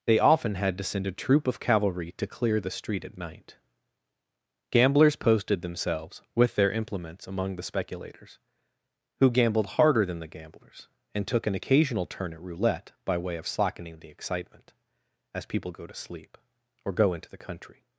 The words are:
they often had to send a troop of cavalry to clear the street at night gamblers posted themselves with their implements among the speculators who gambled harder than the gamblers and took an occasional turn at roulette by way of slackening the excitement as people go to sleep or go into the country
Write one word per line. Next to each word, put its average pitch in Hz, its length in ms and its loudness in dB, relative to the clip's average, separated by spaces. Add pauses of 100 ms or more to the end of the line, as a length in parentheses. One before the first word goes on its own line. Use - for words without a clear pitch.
they 113 100 6
often 113 380 4
had 92 220 -2
to 98 60 -6
send 95 240 -4
a 95 60 -2
troop - 340 2
of - 140 -2
cavalry 92 520 0
to - 140 -4
clear 110 340 -2
the 92 100 -6
street - 340 -6
at 92 140 -14
night 82 380 -12 (1120)
gamblers 139 460 6
posted 107 440 2
themselves 85 640 -6 (120)
with 120 220 2
their 98 160 4
implements 90 560 -6
among 95 280 -4
the 87 60 -8
speculators 90 760 -8 (800)
who 131 120 6
gambled 113 480 2
harder 127 280 4
than 87 140 -6
the 80 140 -12
gamblers - 540 -18 (260)
and 104 140 -4
took - 180 -2
an 98 100 0
occasional 127 500 2
turn 87 260 -6
at 80 80 -14
roulette 90 520 -2 (120)
by 90 140 0
way 87 180 -4
of 80 120 -10
slackening 87 500 -4
the 78 100 -18
excitement - 640 -10 (640)
as 95 100 -6
people 95 280 -4
go 85 140 -14
to 98 80 -18
sleep - 440 -14 (480)
or 95 80 -2
go 98 180 4
into 82 160 -8
the - 100 -18
country - 460 -12 (140)